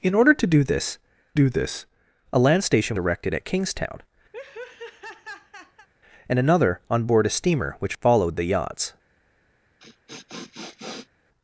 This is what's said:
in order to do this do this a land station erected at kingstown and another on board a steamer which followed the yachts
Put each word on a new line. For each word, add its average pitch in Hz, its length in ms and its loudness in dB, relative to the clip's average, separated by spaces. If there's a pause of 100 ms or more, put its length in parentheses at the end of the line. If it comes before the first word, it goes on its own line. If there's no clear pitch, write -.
in 185 140 0
order 247 180 6
to 269 140 2
do 151 160 4
this - 340 -4 (340)
do 139 160 4
this - 360 -4 (480)
a - 60 2
land 151 260 4
station 110 340 0
erected 87 340 -2
at - 140 -6
kingstown - 560 -6 (2250)
and 123 80 0
another 131 440 2 (100)
on 117 140 0
board 113 200 4
a 104 60 2
steamer 127 480 -2
which - 160 -6
followed 101 400 2
the 87 100 -4
yachts - 480 -4 (2500)